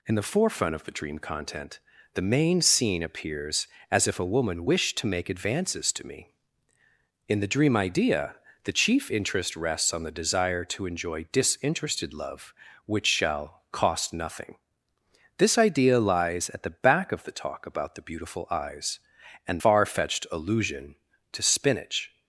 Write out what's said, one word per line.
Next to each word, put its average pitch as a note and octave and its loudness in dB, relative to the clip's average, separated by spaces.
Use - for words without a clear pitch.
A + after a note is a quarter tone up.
In A2+ 2
the G#2 2
forefront G3+ 0
of D#2 -10
the - -10
dream D2+ -8
content D2 -8
the F2+ 0
main D#3 2
scene G#2 2
appears D2+ -6
as G2+ 4
if G2+ -4
a F#2 -2
woman F#2+ 0
wished F3 0
to - -4
make F2+ -2
advances G#2+ -2
to - -10
me; - -14
in G#2 2
the G2+ -2
dream C#3 4
idea F#2+ 2
the - -4
chief - 2
interest F#2+ -2
rests D#2+ -2
on E2 -6
the D#2 -8
desire F2+ 0
to F#2+ -6
enjoy E2 -6
disinterested C3+ -2
love D2 -10
which G#2 0
shall D2+ 0
"cost - 0
nothing"; - -8
this A3 4
idea C3+ 6
lies F2 2
at - -10
the E2+ -4
back D3+ 4
of - -4
the - -10
talk - -8
about D2+ -6
the D2+ -12
beautiful E2 -8
eyes D2 -6
and E2+ -2
far G#2 6
fetched - -2
allusion D#2 -2
to - -8
"spinach." - 0